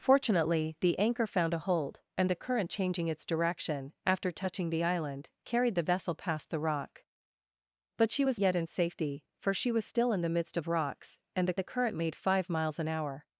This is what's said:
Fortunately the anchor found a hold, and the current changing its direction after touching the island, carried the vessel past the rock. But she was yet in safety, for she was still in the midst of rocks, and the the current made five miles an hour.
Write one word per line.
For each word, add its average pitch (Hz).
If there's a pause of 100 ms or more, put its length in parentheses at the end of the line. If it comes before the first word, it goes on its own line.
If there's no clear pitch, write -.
Fortunately 165
the 175
anchor 226
found 165
a 165
hold, 160 (160)
and 185
the 180
current 233
changing 180
its 160
direction 160 (100)
after 190
touching 175
the 165
island, 156 (160)
carried 240
the 170
vessel 175
past -
the 165
rock. 147 (920)
But 226
she 277
was 262
yet 185
in 165
safety, 160 (100)
for -
she 240
was 226
still 240
in 175
the 165
midst 170
of 160
rocks, 160 (160)
and 180
the 180
the 185
current 247
made 165
five 190
miles 160
an 156
hour. 151 (120)